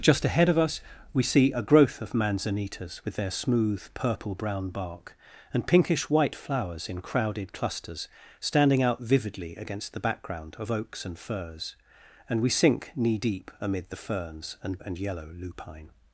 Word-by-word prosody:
Just 155 -3 +6
ahead 170 +1 +5
of 170 - +4
us 160 -2 +2 0.3
we 130 - +4
see 135 +2 +6
a 120 - -2
growth 145 +4 +7
of - - -7
manzanitas, 100 -4 -2
with - - -6
their 100 -2 -1
smooth 110 -2 +1
purple 105 - -2
brown 95 -1 -4
bark 90 -2 -9 0.4
and - - -1
pinkish 175 -2 +5
white 150 -1 +4
flowers 100 - -4
in 90 -1 -6
crowded 105 -3 -2
clusters, - - -5 0.3
standing 140 -3 +5
out 125 -1 +2
vividly 105 -9 0
against 105 0 -8
the - - -7
background 80 -1 -4
of 110 +1 -7
oaks 110 -2 -4
and 85 -3 -8
firs, 85 -7 -7 0.5
and 115 - +1
we 125 - +3
sink 145 +1 +4
knee 115 -3 +2
deep 100 -4 -3
amid 95 -3 -3
the - - -9
ferns 85 -7 -6
and 95 0 -5
and 90 -4 -7
yellow 90 -5 -6
lupine. 80 -3 -12
105 Hz, 165 wpm, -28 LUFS, 90-125 Hz, 0.5 s, growth